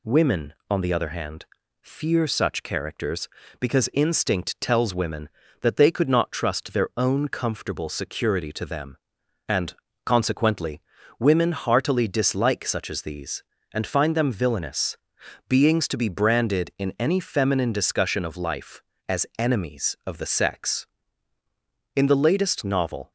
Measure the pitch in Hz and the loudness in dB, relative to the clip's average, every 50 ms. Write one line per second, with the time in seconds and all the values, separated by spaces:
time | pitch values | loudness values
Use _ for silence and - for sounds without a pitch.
0 | _ 113 120 156 165 139 101 82 73 71 - _ _ _ 104 98 92 90 87 82 | _ 4 4 4 4 4 2 0 -2 -8 -14 _ _ _ 0 0 2 0 0 0
1 | 82 78 78 85 78 76 78 78 - _ _ _ _ _ _ _ _ - - - | 0 -2 -4 -6 -6 -6 -8 -12 -14 _ _ _ _ _ _ _ _ -20 -12 -6
2 | - 160 165 165 160 147 - - 101 82 - - _ - 101 76 71 76 - - | -2 0 2 2 2 0 0 0 0 0 0 -4 _ -4 -4 -4 -4 -6 -8 -6
3 | 85 73 82 - - - _ - - - - _ - 123 - 135 117 - - 139 | -6 -4 -4 -6 -8 -14 _ -20 -20 -20 -8 _ -4 0 2 2 0 2 0 0
4 | 147 165 165 - - - 110 92 87 - - _ - - 120 117 120 104 90 90 | 2 2 0 -2 0 0 0 0 -2 -6 -8 _ -2 0 2 2 2 0 0 -2
5 | 87 80 78 76 76 - _ _ _ - _ _ - 120 110 - 147 165 170 - | -2 -2 -4 -8 -10 -12 _ _ _ -20 _ _ 0 0 4 6 4 4 6 2
6 | 165 131 131 120 - _ - - - 104 90 - _ - - 107 95 - _ 120 | 0 4 4 2 2 _ -4 -2 -2 -2 -2 -2 _ -2 0 0 0 0 _ 0
7 | 127 127 135 139 147 139 - - - 117 110 - - - 90 82 82 78 - - | 0 2 2 0 -2 -4 -4 -2 -2 -2 -4 -4 -6 -6 -4 -4 -6 -6 -6 -6
8 | 98 _ - - 120 110 98 92 78 76 73 - 90 78 85 76 71 69 67 _ | -8 _ -6 -2 0 0 0 0 -2 -6 -8 -8 -8 -6 -6 -8 -8 -10 -14 _
9 | _ _ _ _ _ _ _ _ _ - 107 95 90 85 - _ _ _ _ _ | _ _ _ _ _ _ _ _ _ -2 0 0 0 -2 -8 _ _ _ _ _
10 | _ - 123 120 110 - 110 - 117 110 107 - 87 78 76 - _ _ _ _ | _ 2 2 2 2 0 -2 2 2 0 2 0 -4 -6 -6 -10 _ _ _ _
11 | - - - _ 113 139 156 165 170 170 165 - - 120 117 131 - - 135 123 | -20 -20 -10 _ 4 4 6 6 4 0 -2 -2 0 2 2 4 4 2 0 2
12 | 120 101 90 110 104 - - 95 110 127 131 - - - - 87 - - 78 - | 0 0 0 0 0 0 0 2 2 0 0 0 -4 -6 -6 -6 -6 -6 -10 -8
13 | - 80 76 71 69 - - - _ _ _ _ _ _ - 110 113 - - 143 | -8 -8 -10 -8 -10 -12 -12 -14 _ _ _ _ _ _ -6 -6 -6 0 0 2
14 | 147 160 160 160 151 139 113 92 127 123 117 98 82 67 - - - - - _ | 2 2 2 0 0 0 0 0 0 0 0 -2 -4 -6 -6 -6 -6 -6 -6 _
15 | _ _ _ _ - - - - _ _ 127 131 139 156 160 165 151 - - 117 | _ _ _ _ -20 -20 -20 -20 _ _ 4 4 6 4 4 2 0 -2 -2 -2
16 | 117 107 85 - 104 110 117 120 120 104 98 92 87 - _ - 98 95 - - | -2 -4 0 0 2 4 4 2 2 2 0 -2 -2 -4 _ -6 -6 -6 -4 -2
17 | 117 135 180 190 - - - 143 135 135 139 135 127 120 104 101 - - - 107 | -2 0 0 -2 -2 -2 0 0 2 2 2 2 0 0 0 -2 -2 -2 0 0
18 | 95 90 - 101 87 82 76 90 87 82 78 69 - - - - _ _ _ _ | -2 0 0 -4 -4 -4 -4 -4 -4 -4 -4 -6 -8 -16 -20 -20 _ _ _ _
19 | _ - 95 87 - - _ - 117 123 127 107 87 73 73 71 - - - _ | _ -2 -2 -2 -2 -6 _ -2 0 0 2 0 -2 -4 -8 -6 -6 -6 -6 _
20 | _ 92 85 80 80 - - - - 78 - _ - - - - - _ _ _ | _ -10 -8 -6 -6 -4 0 0 0 0 -2 _ -6 -6 -6 -6 -8 _ _ _
21 | _ _ _ _ _ _ _ _ _ _ _ _ _ _ _ _ _ _ _ 139 | _ _ _ _ _ _ _ _ _ _ _ _ _ _ _ _ _ _ _ 2
22 | 139 139 143 139 143 160 190 190 202 190 - - - 98 101 92 85 78 73 69 | 4 4 4 6 6 4 4 4 0 -2 -2 -4 -4 -2 0 0 0 0 -4 -10
23 | 67 _ | -10 _